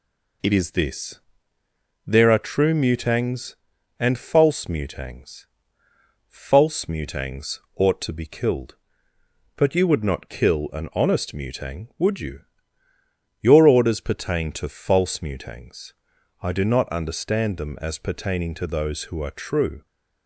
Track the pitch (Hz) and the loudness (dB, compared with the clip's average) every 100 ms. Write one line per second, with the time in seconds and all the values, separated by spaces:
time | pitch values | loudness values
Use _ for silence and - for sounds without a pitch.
0 | _ _ _ _ 104 101 87 - 73 - | _ _ _ _ 2 2 2 -2 -2 -6
1 | - - _ _ _ _ _ _ _ _ | -16 -16 _ _ _ _ _ _ _ _
2 | - 110 117 110 - - 156 160 131 123 | 2 4 6 4 2 0 2 2 2 0
3 | 120 117 123 123 - _ _ _ _ _ | 0 0 -2 -6 -10 _ _ _ _ _
4 | 120 127 - 160 160 - - 80 69 - | -2 -2 2 4 4 2 -6 -6 -6 -10
5 | 65 64 - - _ _ _ _ _ _ | -12 -14 -18 -20 _ _ _ _ _ _
6 | _ _ _ - - 139 156 - - 80 | _ _ _ -20 4 4 4 -2 -6 -6
7 | 73 69 67 67 - - _ - 95 92 | -6 -6 -8 -10 -12 -14 _ 2 2 2
8 | - 80 80 - 117 76 64 _ _ _ | -6 -8 -10 -4 -2 -2 -8 _ _ _
9 | _ _ _ _ _ - 139 175 185 135 | _ _ _ _ _ -2 0 2 2 2
10 | 104 85 - - 101 78 76 76 80 - | 2 -2 -6 0 2 2 -2 -6 -6 -2
11 | 143 190 - 73 67 - 67 71 113 _ | 0 0 -4 -10 -10 -10 -12 -12 -16 _
12 | 185 196 73 69 _ _ _ _ _ _ | -2 -2 -10 -12 _ _ _ _ _ _
13 | _ _ _ _ 110 151 160 123 117 110 | _ _ _ _ 8 10 10 8 4 0
14 | - 107 - 87 80 - 73 - - 95 | -4 -6 -2 -2 -4 -6 -10 -10 2 2
15 | 90 - 76 67 - 58 60 - - _ | 2 -4 -8 -10 -12 -14 -18 -20 -20 _
16 | _ _ _ _ 90 90 101 120 - 85 | _ _ _ _ -6 0 2 2 0 -4
17 | 78 - - 110 110 85 76 69 80 - | -6 -8 -4 -2 -2 -4 -8 -6 -8 -6
18 | - 87 98 92 85 80 85 78 76 76 | -8 -6 -4 -2 -4 -6 -4 -2 -4 -6
19 | - 82 73 - - 151 95 73 _ _ | -8 -6 -6 -10 -4 -2 -2 -6 _ _
20 | _ _ | _ _